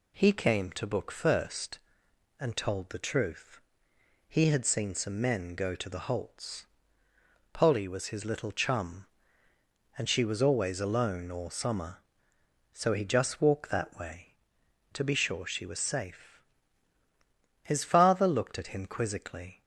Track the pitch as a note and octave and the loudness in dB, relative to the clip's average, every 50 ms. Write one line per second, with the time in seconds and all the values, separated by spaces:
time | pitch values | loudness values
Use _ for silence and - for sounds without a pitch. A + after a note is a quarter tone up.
0 | _ _ _ - F#3+ G#3 G3+ - - B2+ A2+ G#2 F#2 F2+ - - A2+ G#2 G#2+ F#2+ | _ _ _ 6 6 6 6 6 2 2 2 2 0 -4 -6 -6 -4 -2 -2 -2
1 | - - - - - E3 B2 F2 - - - - - - - - _ _ _ _ | -2 -4 -12 0 2 2 2 2 0 -4 -8 -10 -10 -10 -12 -18 _ _ _ _
2 | _ _ _ _ _ _ _ _ C#3+ A#2+ A2 - - - G#2 F#2+ F#2 - - G2 | _ _ _ _ _ _ _ _ -6 -6 -4 -2 -2 -2 -2 -2 -6 -8 -10 -8
3 | - - - C#3+ A2+ E2+ D#2 - - - - - _ _ _ _ _ _ _ _ | -8 0 0 2 0 0 -4 -10 -18 -20 -20 -20 _ _ _ _ _ _ _ _
4 | _ _ _ _ _ _ - D#3+ D#3+ D#3 D3 C3+ A#2 - - A2 G#2 G2 F#2 - | _ _ _ _ _ _ 2 2 4 4 4 2 2 0 0 0 -2 -4 -4 -4
5 | - G2+ G2 G#2 A#2+ B2+ A#2+ F#2+ F2 F2 F2 F2 F#2+ F#2 F#2 - - F#2+ - F2+ | -4 -4 -2 -2 0 0 0 -2 -4 -8 -4 -4 -2 -2 -2 -6 -8 -8 -8 -8
6 | - - B2+ G#2 G2 - _ - - - - - - _ _ _ _ _ _ _ | -4 -2 -2 -4 -4 -8 _ -16 -14 -12 -12 -14 -14 _ _ _ _ _ _ _
7 | _ _ _ _ _ _ _ _ _ _ _ - E3+ E3 C#3 A2 G2 F#2 F2+ F#2+ | _ _ _ _ _ _ _ _ _ _ _ 6 6 6 6 4 0 -4 -6 -8
8 | - - - G#2 G2+ G#2+ A2 - - G#2+ - - - - C3 A2+ F#2 E2+ E2+ F#2 | -8 -8 -8 -6 -4 -4 -6 -4 -6 -8 -4 -2 -2 0 0 -2 -2 -6 -10 -14
9 | F#2+ _ _ _ _ _ _ _ _ _ _ _ _ _ _ _ _ _ _ - | -18 _ _ _ _ _ _ _ _ _ _ _ _ _ _ _ _ _ _ -6
10 | A#2+ - - B2+ A#2+ G#2+ A2 G#2 C3 C#3+ C#3 A#2 G2 F#2 F#2 F2+ G2+ G2+ G#2+ A#2+ | -2 0 2 2 2 0 2 2 4 4 4 2 0 -2 -2 -2 -2 0 2 2
11 | B2 G#2+ F#2 F2+ F2+ F2 F2 F2 F2 E2+ - - - B2 A2+ F#2+ E2 E2+ F#2 - | 2 0 -2 -4 -6 -8 -8 -8 -8 -8 -8 -4 -2 -2 -2 -2 -4 -6 -12 -16
12 | _ _ _ _ _ _ _ _ _ _ _ _ _ _ _ - - A#2 G#2 G2+ | _ _ _ _ _ _ _ _ _ _ _ _ _ _ _ -4 -2 0 0 0
13 | G#2 F#2+ - B2 B2+ - - - D3+ D3+ D3 - - - - F#2+ E2+ - - - | -2 2 2 2 2 0 -2 2 4 4 4 2 -2 -4 -2 -2 -2 -4 -8 -12
14 | F2 E2 E2+ F2 - _ _ _ _ _ _ _ _ _ _ _ _ _ _ - | -12 -12 -12 -16 -18 _ _ _ _ _ _ _ _ _ _ _ _ _ _ -4
15 | C#3 C#3 C#3+ - - - F#2+ E2+ F#2 - - - F#2+ F2+ E2+ - - - - C3+ | -2 0 0 0 0 -2 -4 -6 -6 -8 -8 -8 -8 -8 -6 -6 -4 -2 -2 -4
16 | G2+ F2+ - - - - - - _ _ _ _ _ _ _ _ _ _ _ _ | -4 -6 -12 -18 -20 -20 -20 -20 _ _ _ _ _ _ _ _ _ _ _ _
17 | _ _ _ _ _ _ _ _ _ _ _ _ _ - D3+ C#3 - - - E3+ | _ _ _ _ _ _ _ _ _ _ _ _ _ -2 -2 -2 0 4 8 8
18 | F3 F#3 F#3 F#3 G3+ F#3 D3+ A#2 G2 - - - F2+ - - F#2+ F#2+ - - - | 8 8 8 6 4 4 4 2 0 -2 -8 -10 -10 -8 -6 -8 -8 -8 -4 -4
19 | A#2+ G#2 G2+ G2 - - - E2+ F2 F2+ - _ _ | -2 -2 -2 -6 -8 -10 -12 -12 -12 -14 -16 _ _